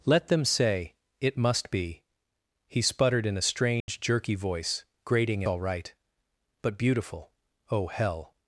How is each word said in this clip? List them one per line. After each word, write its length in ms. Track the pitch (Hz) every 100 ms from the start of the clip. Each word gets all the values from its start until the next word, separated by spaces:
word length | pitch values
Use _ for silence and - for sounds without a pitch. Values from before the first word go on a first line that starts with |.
"Let 260 | - 165 -
them 160 | 170
say, 500 | 135 - 120 95 85 _ _ _
'It 180 | 131 127
must 320 | 120 120 -
be,'" 340 | 98 87 82 _ _ _ _ _ _ _
he 140 | 123
sputtered 460 | - - 131 120 107
in 100 | 98
a 40 |
strange 580 | - - 123 120 - -
jerky 360 | - 120 -
voice, 480 | 98 95 87 85 - - _
grating 380 | - 120 113 104 95
all 120 | 90
right. 340 | 92 90 - _ _ _ _ _ _ _
But 160 | 113 101
beautiful! 540 | 120 120 - 82 - _ _ _ _
Oh, 180 | 110 90
hell!" 460 | - 107 82 82 _